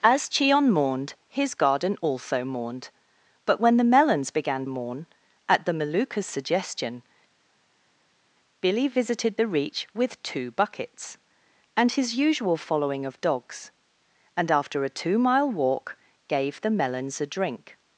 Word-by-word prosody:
As 245 +6 +6
Cheon 280 -2 +5
mourned, 140 -5 0
his 280 0 -2
garden 140 +9 +2
also 130 -4 -2
mourned, 125 -1 -7 0.6
but - - +3
when 235 +1 +6
the 245 - +5
melons 240 - +5
began 140 -4 -2
mourn, 130 +4 -7 0.4
at - - +5
the 175 - +1
Maluka's 185 - -2
suggestion, 135 -4 -3 1.6
Billy 210 +9 +2
visited 235 -4 -1
the 225 - +2
Reach 150 -8 -2
with 250 +3 -2
two 125 -4 -5
buckets, 210 - -4 0.6
and 240 +2 +5
his 250 -3 0
usual 270 - +2
following 145 -4 -2
of 135 -1 -9
dogs, 125 -4 -3 0.6
and 175 -2 0
after 145 -1 +1
a 135 - -1
two 180 +10 -1
mile 260 +3 +4
walk 135 - -1 0.3
gave 140 -1 -2
the 215 - -1
melons 135 -7 -2
a 145 - -1
drink. 190 +6 -5
165 Hz, 135 wpm, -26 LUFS, -, 1.6 s, As